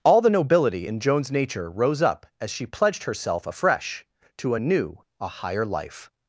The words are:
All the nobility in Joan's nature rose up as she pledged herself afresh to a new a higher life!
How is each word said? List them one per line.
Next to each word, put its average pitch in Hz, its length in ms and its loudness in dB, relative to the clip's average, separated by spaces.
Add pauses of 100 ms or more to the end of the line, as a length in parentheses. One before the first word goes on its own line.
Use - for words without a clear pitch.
All 185 180 8
the 226 100 4
nobility 143 580 2
in 110 140 -4
Joan's 139 320 0
nature 135 400 -4
rose 135 320 0
up 104 240 0 (120)
as 107 120 -8
she - 160 -8
pledged - 380 -2
herself 87 420 -4
afresh - 580 -2 (320)
to 123 160 -2
a 113 60 0
new 113 480 -2 (160)
a 95 80 -6
higher 98 360 -4
life! 78 460 -8 (180)